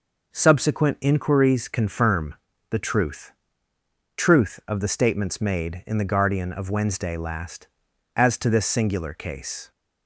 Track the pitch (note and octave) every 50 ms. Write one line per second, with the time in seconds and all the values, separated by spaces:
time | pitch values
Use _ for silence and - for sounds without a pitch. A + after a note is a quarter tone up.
0 | _ _ _ _ _ _ _ - - D#3+ D3+ C3+ - D#3 C3 - D#3 D3 - _
1 | - C#3+ D3 D3 - - D3 C#3 C3+ C3+ C3 A#2+ - - - - A2 G2+ - -
2 | A#2+ A2 G2+ E2+ D#2 D2 - _ _ _ _ _ _ _ - A2 - - - A2
3 | F2+ D2 D2 - - - _ _ _ _ _ _ _ _ _ _ _ _ _ _
4 | _ _ _ - - - E3+ D3 G#2 - - - _ - G#2 G2+ G2 G2+ - -
5 | B2+ A#2 - G2 G2+ F#2 - - A2 G#2 F#2+ E2+ E2 E2+ E2+ F2+ _ - A2+ G#2+
6 | G2+ F#2+ G#2+ G2 G2 G2 G2+ F#2+ F2+ F2+ F2 - G2 F#2+ G2 G#2 G#2 G#2+ F#2 -
7 | - F2 E2+ E2 E2 D#2+ D#2+ D#2+ E2+ - - - - _ _ _ _ _ _ _
8 | _ _ _ - B2 B2 A#2+ - - A#2+ A2 A2 G2 - - A#2+ A2 G#2 F#2 F#2
9 | D#2+ D2+ D2+ - - E2+ C#2+ C2+ B1+ - - - - _ _ _ _ _ _ _
10 | _